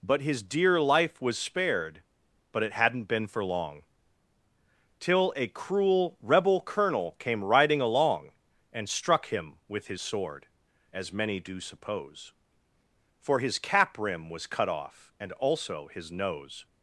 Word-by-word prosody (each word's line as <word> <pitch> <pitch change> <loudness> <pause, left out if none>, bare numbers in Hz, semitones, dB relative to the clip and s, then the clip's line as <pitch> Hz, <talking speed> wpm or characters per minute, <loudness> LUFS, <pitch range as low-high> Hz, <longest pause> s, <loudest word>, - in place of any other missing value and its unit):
But 140 +1 +2
his 140 -4 -2
dear 165 - +3
life 160 +3 +4
was 120 -4 -1
spared, 80 - -2 0.5
but 110 - 0
it 110 - -4
hadn't 115 +1 +3
been 110 +1 -2
for 100 - -4
long 85 -5 -5 1.2
Till 185 +1 +3
a 130 -3 -1
cruel 190 - +1
rebel 190 -1 +5
colonel 205 -2 -1
came 115 -5 -2
riding 150 +8 +6
along, 115 -3 +2 0.4
And - - -7
struck - - +2
him 75 -2 -6
with - - -7
his - - -8
sword, - - -6 0.5
as - - -8
many 105 -2 -2
do 95 +1 -11
suppose, 90 - -10 0.9
For 135 -3 +1
his 135 -2 -1
cap 195 - +3
rim 85 -6 -5
was 85 -1 -9
cut - - -1
off, - - -8
and - - -10
also - - -2
his 85 -1 -13
nose. 90 -7 -6
120 Hz, 145 wpm, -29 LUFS, -, 1.2 s, riding